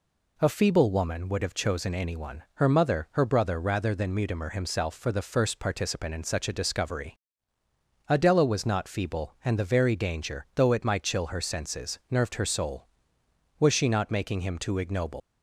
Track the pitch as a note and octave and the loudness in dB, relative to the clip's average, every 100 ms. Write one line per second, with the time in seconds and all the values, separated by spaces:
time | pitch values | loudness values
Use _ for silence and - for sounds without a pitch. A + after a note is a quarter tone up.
0 | _ _ _ _ D3+ - G#3 F3+ A#2 F#2+ | _ _ _ _ 0 4 4 6 4 4
1 | E2+ E2 F#2 G2+ F#2+ - A2 F2+ G2 F2+ | 0 -2 -2 -2 -2 -2 -2 0 -2 -2
2 | F2 E2 D2 D2 - - C#3 D3 D#3+ E2 | -4 -6 -10 -12 -18 2 4 6 4 0
3 | D#2 - B2 B2+ F#2+ E2+ F#2 G2+ A2 G2 | -2 -2 2 2 2 -2 0 0 0 0
4 | G2 G2 G2+ E2+ D2+ G2+ F#2 - D#2+ - | 0 0 -2 -4 -4 -6 -4 -2 -4 -4
5 | B2 G2+ - B2 A2 - G2+ - F2+ - | -4 -2 -2 0 0 -2 -4 -4 -4 -4
6 | D#2+ D#2+ D#2 G2+ - F#2+ F#2 - E2+ D#2 | -6 -6 -4 -4 -4 -4 -4 -2 -4 -6
7 | F2+ _ _ _ _ _ _ _ _ _ | -10 _ _ _ _ _ _ _ _ _
8 | - D3 F3 F#3 C3+ G#2 A2+ G2 - - | -2 2 4 4 4 2 0 -2 -4 -6
9 | F2 E2 D2+ _ B2 G#2+ F#2+ B2 B2+ G#2+ | -4 -4 -8 _ -2 0 2 2 2 0
10 | F#2+ D#2+ - C#2 - - C3 A#2 A#2 G2+ | -2 -4 -8 -10 -6 2 4 4 0 -2
11 | - G2 E2 F2+ - F2 D#2+ - - - | -2 -2 -2 -4 -4 -6 -6 -8 -8 -12
12 | _ B2+ A#2+ - G2+ - D2+ C2+ _ _ | _ 0 0 -2 -2 -2 -4 -6 _ _
13 | _ _ _ _ _ _ D3+ - C3 A2 | _ _ _ _ _ _ 2 4 2 2
14 | G#2 G#2+ - G2 F#2+ F2 - F#2 F2+ F#2+ | 0 -2 -2 -4 -2 -4 -2 -2 -2 -2
15 | E2 - _ _ | -4 -6 _ _